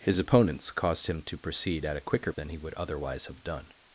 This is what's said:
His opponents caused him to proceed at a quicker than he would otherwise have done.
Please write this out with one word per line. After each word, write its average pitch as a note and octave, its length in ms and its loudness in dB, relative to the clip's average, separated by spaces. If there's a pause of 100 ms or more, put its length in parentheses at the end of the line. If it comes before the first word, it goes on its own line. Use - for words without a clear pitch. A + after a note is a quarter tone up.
His F#2+ 160 4
opponents F2+ 540 4
caused - 340 0
him E2 220 -2
to - 100 -8
proceed D#2+ 480 0
at D2 100 -2
a D2 60 -4
quicker - 320 -2
than D2+ 180 -8
he E2 80 -8
would D#2 180 -8
otherwise C#2+ 520 -4
have - 180 -14
done. D2+ 300 -8 (200)